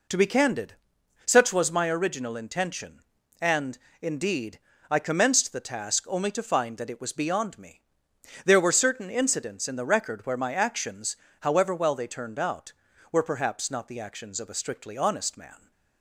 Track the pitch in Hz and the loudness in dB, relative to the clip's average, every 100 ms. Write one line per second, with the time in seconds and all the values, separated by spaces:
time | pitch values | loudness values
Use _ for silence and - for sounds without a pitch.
0 | _ 185 196 247 285 143 98 - _ _ | _ 0 2 4 2 0 -8 -16 _ _
1 | _ _ - 247 240 185 156 175 170 165 | _ _ 8 8 8 2 2 2 0 0
2 | 185 139 123 117 113 175 185 - 87 73 | -2 -2 -6 -8 -6 -4 -4 -4 -12 -16
3 | _ _ _ _ 170 156 139 123 _ _ | _ _ _ _ 0 0 -2 -8 _ _
4 | 170 147 185 160 107 - _ _ _ 151 | -6 -2 -2 -2 -4 -12 _ _ _ -2
5 | 156 160 240 262 - 131 - 120 104 - | 0 2 4 4 0 -8 -8 -8 -4 -4
6 | - 180 202 220 220 147 117 113 117 117 | -2 -4 -2 -6 0 0 0 -8 -10 -8
7 | 127 - 151 190 214 135 92 _ _ _ | -10 -4 -2 -2 -4 -10 -20 _ _ _
8 | _ _ - - 170 190 175 - 254 254 | _ _ -20 -4 6 6 8 4 2 0
9 | 185 165 262 151 117 101 - 127 123 214 | -4 0 0 0 -4 -8 -6 -6 2 0
10 | 214 110 131 127 131 160 233 233 - 98 | 0 -8 -4 -2 -2 0 0 -2 -8 -6
11 | 107 - _ _ 147 160 190 170 160 135 | -8 -8 _ _ 2 2 2 2 0 0
12 | 120 - 117 110 170 90 - _ _ _ | -6 -8 -8 -4 -4 -4 -12 _ _ _
13 | - 165 160 135 127 - - 131 - 120 | 0 0 2 0 -2 -2 -6 -6 -6 -10
14 | 104 - 110 101 107 95 - 127 107 110 | -10 -12 -12 -10 -8 -8 -6 -8 -10 -2
15 | 185 147 - - 90 - _ _ _ _ | -2 0 -8 -8 -20 -20 _ _ _ _